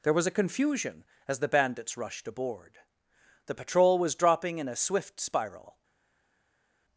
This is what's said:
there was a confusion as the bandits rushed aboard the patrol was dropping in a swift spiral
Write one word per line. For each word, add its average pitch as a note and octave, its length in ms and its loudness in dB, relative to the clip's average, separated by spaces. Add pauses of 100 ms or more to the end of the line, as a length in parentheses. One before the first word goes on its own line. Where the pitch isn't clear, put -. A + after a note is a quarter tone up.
there D3+ 100 4
was E3 120 2
a F3+ 60 0
confusion G3+ 720 -2 (220)
as C3+ 120 -4
the C#3 80 0
bandits B2+ 480 2
rushed A2+ 320 -10
aboard A#2 520 -8 (680)
the C3+ 100 -6
patrol F3+ 440 4
was E3 160 0
dropping E3+ 420 2
in D3 100 -6
a B2 80 -6
swift - 440 -4
spiral - 580 -6 (1200)